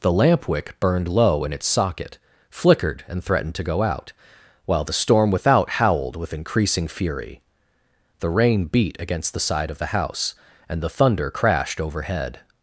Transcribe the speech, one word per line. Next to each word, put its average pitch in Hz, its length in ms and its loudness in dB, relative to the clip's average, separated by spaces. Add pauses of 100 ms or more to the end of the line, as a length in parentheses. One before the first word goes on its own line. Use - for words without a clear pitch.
The 92 100 2
lamp 135 360 4
wick 76 320 -6
burned 90 280 0
low 87 360 2
in 73 80 -4
its 71 140 -8
socket, - 520 -2 (320)
flickered - 580 2
and 90 160 -6
threatened 78 300 -2
to 90 100 -6
go 82 180 0
out, 98 300 -4 (540)
while 80 180 0
the 78 80 -6
storm 107 380 4
without 98 400 4
howled 78 460 0
with 82 180 -8
increasing 82 540 -2
fury, 67 540 -6 (800)
the 85 80 -2
rain 104 360 2
beat 107 340 0
against 85 340 -6
the - 80 -6
side 78 300 -2
of 76 80 -10
the 78 80 -4
house, - 480 -4 (340)
and 82 120 -4
the 78 80 -4
thunder 95 420 2
crashed 90 500 0
overhead. 76 600 -6 (220)